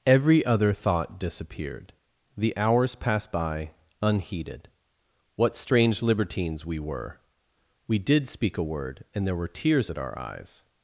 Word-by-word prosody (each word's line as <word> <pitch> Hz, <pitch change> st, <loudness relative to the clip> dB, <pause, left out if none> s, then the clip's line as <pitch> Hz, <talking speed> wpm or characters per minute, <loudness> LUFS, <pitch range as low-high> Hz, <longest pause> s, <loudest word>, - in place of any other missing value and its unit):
Every 140 Hz, +5 st, +7 dB
other 105 Hz, -4 st, +4 dB
thought 85 Hz, -5 st, -1 dB
disappeared. -, -, -7 dB, 0.4 s
The 110 Hz, +1 st, -1 dB
hours 120 Hz, +4 st, +3 dB
passed 110 Hz, -3 st, -1 dB
by 80 Hz, -2 st, -3 dB, 0.3 s
unheeded. 100 Hz, -5 st, -2 dB, 0.7 s
What 115 Hz, +1 st, +2 dB
strange 115 Hz, -2 st, +4 dB
libertines 90 Hz, -8 st, -1 dB
we 80 Hz, -1 st, -4 dB
were! 75 Hz, 0 st, -8 dB, 0.7 s
We 110 Hz, -2 st, +2 dB
did 140 Hz, +7 st, +3 dB
speak 110 Hz, -6 st, -2 dB
a 85 Hz, -, 0 dB
word 70 Hz, -4 st, -7 dB
and 100 Hz, -2 st, -2 dB
there 95 Hz, -, -1 dB
were 85 Hz, 0 st, -4 dB
tears 140 Hz, -, +1 dB
at 80 Hz, -, -7 dB
our 65 Hz, -1 st, -6 dB
eyes. -, -, -11 dB
105 Hz, 145 wpm, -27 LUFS, 85-115 Hz, 0.7 s, Every